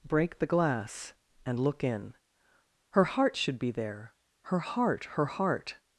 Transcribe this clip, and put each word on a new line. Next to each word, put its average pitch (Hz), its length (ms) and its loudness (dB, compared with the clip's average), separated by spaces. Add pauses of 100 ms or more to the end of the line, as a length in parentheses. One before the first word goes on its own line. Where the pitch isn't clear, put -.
Break 160 360 0
the 156 80 0
glass 143 640 0 (320)
and 123 140 -2
look 143 260 0
in. 104 300 -2 (760)
Her 190 120 6
heart 262 320 2
should 131 240 -2
be 123 120 0
there 110 420 -6 (300)
her 185 160 0
heart 220 440 0 (120)
her 147 100 4
heart!" - 540 -2 (200)